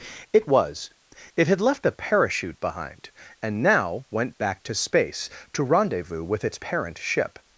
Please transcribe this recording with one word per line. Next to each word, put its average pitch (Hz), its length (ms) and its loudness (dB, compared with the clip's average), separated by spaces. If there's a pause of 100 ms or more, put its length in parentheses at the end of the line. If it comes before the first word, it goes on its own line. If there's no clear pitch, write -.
(320)
It 220 140 6
was. 92 440 2 (440)
It 165 120 6
had 180 140 4
left 262 240 2
a 135 60 4
parachute 107 680 0
behind, 82 520 -8 (300)
and 107 200 -4
now 127 480 0
went 117 280 -4
back 98 260 -4
to - 100 -8
space - 560 0 (240)
to 147 100 0
rendezvous 113 600 0
with 101 200 -2
its - 180 -4
parent 92 380 -6
ship. - 400 -4 (200)